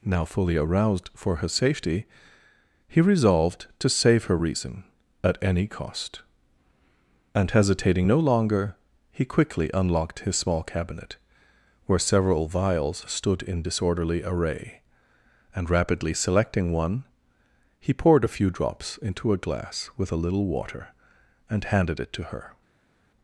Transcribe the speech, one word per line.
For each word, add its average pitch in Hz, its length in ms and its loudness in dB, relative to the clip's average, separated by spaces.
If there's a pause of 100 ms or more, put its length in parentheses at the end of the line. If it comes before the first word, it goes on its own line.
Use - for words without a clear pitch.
Now 87 220 0
fully 87 320 0
aroused 90 560 0
for 90 240 -2
her 85 100 -4
safety, 107 600 -2 (800)
he - 140 4
resolved 107 680 4 (120)
to 135 100 0
save 117 360 4
her 90 120 2
reason 82 500 -4 (400)
at 92 160 2
any 95 260 2
cost; - 540 -12 (1120)
and 98 160 2
hesitating 95 560 4
no 123 140 4
longer, 110 560 0 (340)
he - 160 -4
quickly - 480 0
unlocked 85 460 0
his - 160 -4
small 82 260 -2
cabinet, 82 540 -10 (680)
where 92 140 2
several 95 460 2
vials 87 640 -2
stood - 340 -2
in 87 220 -6
disorderly 85 600 -2
array, 85 600 -4 (760)
and 87 140 -4
rapidly 85 440 0
selecting 92 600 0
one, 87 320 -2 (760)
he 139 140 -4
poured 147 320 6
a - 100 -6
few 95 140 2
drops - 480 -6
into 107 340 -4
a 95 60 0
glass - 580 -8
with 92 160 -4
a 82 100 -2
little 95 240 -2
water - 440 -6 (600)
and 104 160 -4
handed 85 340 0
it - 120 -8
to - 120 -10
her. - 320 -12 (680)